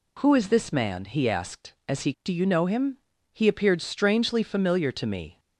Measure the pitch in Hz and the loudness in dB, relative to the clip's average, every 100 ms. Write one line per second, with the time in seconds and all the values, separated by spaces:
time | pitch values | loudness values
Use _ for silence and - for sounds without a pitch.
0 | _ - 285 277 185 233 - 143 107 92 | _ 0 4 4 4 0 2 -2 -2 -4
1 | 98 151 123 95 90 - - _ - 135 | -6 -2 0 0 -4 -14 -20 _ -6 -4
2 | 147 - - 175 190 170 180 226 277 254 | -4 -4 -6 -2 0 2 0 0 -2 -6
3 | _ _ _ - 220 - 202 175 - - | _ _ _ 0 0 4 2 2 -2 0
4 | 202 220 226 233 214 196 185 180 139 - | 2 2 0 -2 -2 0 0 2 0 -2
5 | 113 95 80 - _ | -4 -4 -8 -16 _